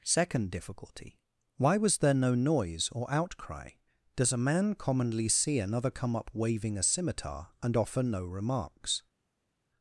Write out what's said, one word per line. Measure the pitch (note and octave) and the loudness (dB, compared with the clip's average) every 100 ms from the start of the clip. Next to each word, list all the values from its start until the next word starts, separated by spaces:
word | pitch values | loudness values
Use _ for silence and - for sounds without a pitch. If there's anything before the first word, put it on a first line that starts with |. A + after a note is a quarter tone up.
Second | - - F3 C3 G2 | 2 2 2 0 -2
difficulty: | F2 - F#2+ - - - _ _ _ _ - | -4 -8 -14 -14 -16 -18 _ _ _ _ 0
Why | C3 G#3 | 2 4
was | G#3+ - | 4 4
there | D3 | 4
no | C3+ B2+ | 6 4
noise | B2 C3+ D#3 F2+ E2 - | 4 4 2 0 -2 -4
or | A#2 B2 | -4 -2
outcry? | C#3+ F3+ - - - - _ _ _ _ | -2 -2 -8 -12 -12 -14 _ _ _ _
Does | - B2 | 0 0
a | B2 | 2
man | B2+ E3+ G#3 | 2 2 0
commonly | G3 - C3 B2 A2+ A2+ | 0 0 0 0 0 2
see | - - C#3+ | 2 2 0
another | F#2+ A#2+ B2 | 0 -2 -2
come | - B2 | -4 -4
up | A2+ - | -4 -6
waving | A2 A2+ A2+ A2 | -4 -2 -2 -2
a | G2+ | -2
scimitar | - - E3+ - D2 C#2+ E2+ _ | 0 0 -2 -6 -8 -10 -12 _
and | B2 A#2 | 0 0
offer | G#2 C3+ | 0 0
no | B2+ G2 | -2 -2
remarks? | F2+ F#2 G#2+ C3 E2 _ - - _ _ _ _ _ _ _ _ | -6 -6 -4 -4 -6 _ -4 -4 _ _ _ _ _ _ _ _